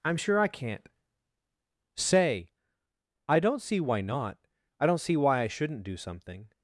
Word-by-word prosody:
I'm 165 +2 0
sure 205 +5 +2
I 210 - +4
can't 115 - -9 1.1
say! 160 - +3 0.8
I 155 +3 +6
don't 230 +7 +1
see 210 -3 -2
why 120 - -1
not. 125 +8 -5 0.4
I - - +3
don't 175 - +4
see 170 0 0
why 140 -4 +3
I 115 - -1
shouldn't 150 -5 -5
do 95 -1 -9
something. 90 +4 -13
140 Hz, 165 wpm, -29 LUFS, -, 1.1 s, I